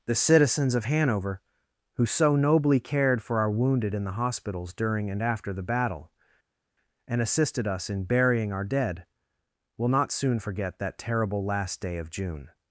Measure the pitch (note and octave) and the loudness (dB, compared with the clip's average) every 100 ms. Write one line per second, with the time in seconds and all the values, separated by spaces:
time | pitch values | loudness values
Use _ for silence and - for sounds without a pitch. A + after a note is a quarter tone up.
0 | - A#2 - D#3+ C#3+ - C3+ B2 G#2+ D#3 | -2 0 6 6 6 4 2 0 0 0
1 | D3 G#2 G2 F#2+ _ _ _ _ _ - | 2 0 -2 -6 _ _ _ _ _ -2
2 | A#2+ - D3+ C#3+ C#3+ D#3+ C#3+ C3+ - C#3+ | 0 4 4 4 4 4 4 2 2 0
3 | C3+ B2 - A2+ G#2+ G#2+ C3 C3 G#2+ G2+ | 2 2 0 0 2 2 2 2 0 -2
4 | G2 G2 B2 A#2 - F#2 F2+ - A2 G#2+ | -4 -2 -4 -4 -6 -6 -8 -4 -2 0
5 | G#2 G2 A#2 A2 - F#2 F#2 A#2+ B2 D#2+ | -2 -2 -2 -2 -4 -6 -4 -2 -2 -4
6 | D#2 _ _ _ _ _ _ _ _ _ | -12 _ _ _ _ _ _ _ _ _
7 | - A#2+ A2+ - D3+ - G#2 F#2 - G2 | -4 -2 0 0 0 0 -2 -4 -4 -6
8 | F#2 B2 B2+ A#2 G#2+ F#2+ G2+ C#3 A2+ E2+ | 0 2 2 2 -2 -4 -2 -2 -2 -6
9 | - _ _ _ _ _ _ - A#2+ C3+ | -14 _ _ _ _ _ _ -4 0 0
10 | C3+ - C3+ A#2 G#2 G2 F#2+ - G2 - | 0 -2 0 0 -2 -4 -6 -4 -6 -6
11 | - A2+ G#2+ G2+ G2 G2+ F#2+ - F#2 F2 | -2 0 0 -2 -2 -2 -4 -6 -6 -4
12 | D#2+ G2 F#2 D2+ C2 _ _ | -6 -6 -6 -6 -10 _ _